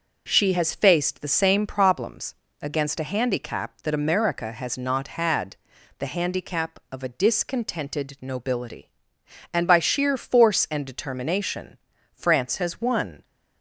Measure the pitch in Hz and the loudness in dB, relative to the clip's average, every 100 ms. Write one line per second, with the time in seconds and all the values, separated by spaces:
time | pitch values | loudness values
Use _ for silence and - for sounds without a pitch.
0 | _ _ - - 196 175 165 - 208 165 | _ _ -2 0 2 2 -2 4 6 6
1 | - - 147 - 190 202 208 - 190 175 | 2 -6 -4 2 2 2 0 2 2 2
2 | 95 58 - _ _ _ 147 151 151 - | -4 -10 -16 _ _ _ -4 -2 -2 -4
3 | 147 202 247 175 - 104 107 _ 151 147 | -4 -2 0 -2 -4 -6 -6 _ -4 -2
4 | 151 180 214 127 113 113 127 - 127 131 | 0 0 0 -2 -8 -6 -6 -4 -2 -2
5 | 135 - 170 139 95 - _ _ - _ | -4 -4 0 0 -2 -12 _ _ -20 _
6 | 135 175 180 180 - 175 160 - _ 131 | -6 -2 -2 -2 -4 -4 -4 -10 _ -8
7 | 131 - 202 - - 247 226 170 139 147 | -8 2 2 2 -4 -4 -4 -6 -6 -6
8 | 139 143 131 131 131 123 120 67 - _ | -6 -10 -8 -6 -2 -2 -4 -12 -16 _
9 | _ _ _ - - 170 175 175 - - | _ _ _ -20 -4 -2 4 4 4 0
10 | 285 269 - 247 226 - - 151 135 - | 0 0 4 6 6 4 -2 -2 -4 -6
11 | 151 127 131 190 196 104 - - _ _ | -6 -4 -2 -2 -2 -8 -10 -20 _ _
12 | _ _ 175 156 127 - 175 - 240 233 | _ _ 2 2 2 -4 -4 -2 -2 0
13 | 101 73 _ _ _ _ | -2 -8 _ _ _ _